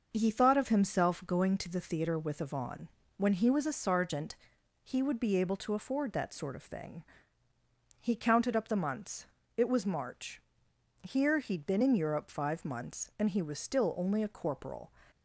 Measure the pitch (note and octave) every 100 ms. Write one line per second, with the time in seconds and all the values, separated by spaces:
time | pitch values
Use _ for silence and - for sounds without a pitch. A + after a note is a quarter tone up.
0 | _ G#3+ A3+ - B3+ C#4 B3+ G#3+ G3 -
1 | F3 F3 F3 F3 F#3+ F#3+ F3 F3+ - D#3+
2 | D#3+ D#3+ D#3 D3 C#3 C#3 B2 - E3 _
3 | _ - G3+ F#3 A#3 C#4+ D4 - - F3+
4 | F3+ D3 D#3+ - - _ _ _ - B3+
5 | C4+ A#3 A3 F#3+ F#3 G3 - G#3 - C4+
6 | C#4 D#3 C3 - C#3+ C#3+ - - - E3
7 | - - _ _ _ _ _ _ _ _
8 | - A3+ A#3 A#3 B3 A3 - G#3 D3+ B2
9 | - - - _ _ - A#3+ B3+ F#3+ E3
10 | B2 - - - _ _ _ _ _ _
11 | - C4 C#4+ D#4 - F3+ C#3+ G3 C4+ A3+
12 | D#3 D3+ - - D3 E3 D#3+ A#2+ B2+ -
13 | - - G#3+ F#3+ D3+ D3 - C4+ F#3+ -
14 | F3+ G#3+ G#3+ - E3 C#3 C3 A#1 - _
15 | - _